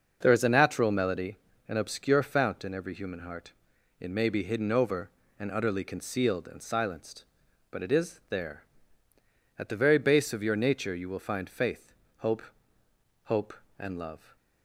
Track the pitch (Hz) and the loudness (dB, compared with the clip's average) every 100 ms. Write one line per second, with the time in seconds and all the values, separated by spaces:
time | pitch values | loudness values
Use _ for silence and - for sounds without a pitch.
0 | _ _ 127 120 120 123 147 - 113 101 | _ _ 4 6 6 6 4 4 2 2
1 | 92 90 92 104 _ _ - 110 101 - | 0 -2 -6 -10 _ _ -4 -4 -2 -4
2 | - 143 135 143 120 92 98 95 92 90 | 2 2 2 0 0 -2 -8 -8 -8 -8
3 | 98 87 87 85 - _ _ _ _ _ | -8 -8 -10 -12 -14 _ _ _ _ _
4 | 90 98 113 101 90 113 104 117 120 92 | -4 0 0 0 -2 -2 2 2 2 -2
5 | 85 _ _ _ 101 101 110 95 90 90 | -6 _ _ _ -6 -2 0 -2 -6 -10
6 | - 127 123 90 - - - 113 110 80 | -6 0 0 0 -6 -16 -4 -2 -2 -6
7 | - - _ _ _ _ _ 101 92 151 | -14 -20 _ _ _ _ _ -8 0 0
8 | 175 - _ 98 85 73 _ - _ _ | 0 -12 _ -6 -6 -12 _ -20 _ _
9 | _ _ _ _ _ - 104 101 139 151 | _ _ _ _ _ -12 -8 2 4 6
10 | 131 147 139 110 107 107 127 135 101 87 | 6 4 4 -2 0 2 2 0 -4 -6
11 | 90 95 - 101 90 - 120 82 - _ | -6 -6 -4 -4 -6 -2 -2 -2 -16 _
12 | _ _ 113 113 - _ _ _ _ _ | _ _ -2 -2 -4 _ _ _ _ _
13 | _ _ - 110 104 - _ _ 101 87 | _ _ 0 0 0 -16 _ _ -8 -6
14 | 82 78 - _ _ _ | -8 -12 -18 _ _ _